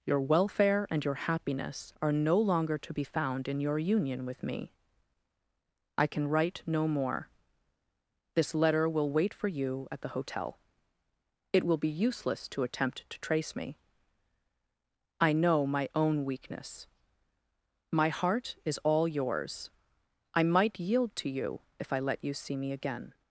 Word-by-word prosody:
Your 140 - +2
welfare 200 +7 +4
and 150 -2 -1
your 140 - +1
happiness 140 -2 -3
are 155 -1 +2
no 155 +5 +4
longer 165 -7 +2
to 160 - -10
be 145 - -2
found 130 -3 -2
in 140 0 -2
your 145 +1 0
union 155 -8 +1
with 125 0 -8
Me. - - -5 1.2
"I 145 - +4
can 150 0 -2
write 160 +4 +1
no 155 -1 +1
more. 140 -4 -1 1.0
This 165 -1 +1
letter 160 0 +4
will 150 -3 0
wait 160 +7 +2
for 210 - -3
you 135 -6 -3
at - - -8
the - - -8
hotel. - - -5 1.0
It 190 - +6
will 170 -1 +3
be 155 +3 -2
useless 240 +2 -1
to 135 - -3
attempt 125 +1 -3
to - - -9
trace 160 -1 -1
me. - - -7 1.4
I 165 -2 +6
know 160 -3 +4
my 140 -1 0
own 155 -2 +2
weakness. 135 -1 -8 1.0
My 155 -1 +4
heart 185 +9 -1
is 155 -3 -1
all 155 +2 +3
yours: 145 -5 -3 0.6
I 165 - +5
might 185 +5 +4
yield 225 +5 +1
to - - -2
you 135 0 -4 0.2
if - - -6
I 135 - +2
let 135 0 -2
you 140 - -2
see 140 0 -5
me 135 0 -3
again. 135 -2 -6
155 Hz, 155 wpm, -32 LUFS, 140-165 Hz, 1.4 s, It